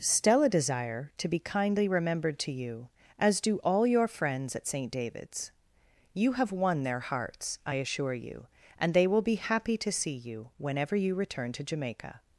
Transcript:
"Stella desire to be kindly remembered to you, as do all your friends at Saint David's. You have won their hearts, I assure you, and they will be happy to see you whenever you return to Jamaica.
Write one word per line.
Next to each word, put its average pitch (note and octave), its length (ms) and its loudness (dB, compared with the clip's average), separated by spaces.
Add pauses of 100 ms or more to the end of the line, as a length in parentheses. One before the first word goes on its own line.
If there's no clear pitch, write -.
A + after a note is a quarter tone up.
"Stella C4+ 460 4
desire B2+ 680 0
to - 80 -4
be E3 100 0
kindly G3+ 500 0
remembered E3 520 0
to - 120 -4
you, B2 380 -8 (300)
as G#3 200 4
do G#3+ 180 2
all G3 280 2
your A#3+ 220 4
friends C3+ 480 -4
at - 100 -8
Saint C3+ 260 -4
David's. - 600 -8 (600)
You A3 220 2
have B3 180 0
won F#3 300 2
their B2+ 200 -2
hearts, - 680 -6
I C#3+ 80 -4
assure C3+ 400 -2
you, A#2+ 340 -10 (320)
and E3 140 2
they F3+ 140 8
will G#3 140 4
be A3+ 140 2
happy A3 420 -2
to G#3+ 140 -2
see D#3 240 -4
you A#2 420 -12
whenever C#3+ 380 -2
you F#3+ 200 2
return C3+ 360 -4
to C#3+ 140 -8
Jamaica. C#3 560 -6 (160)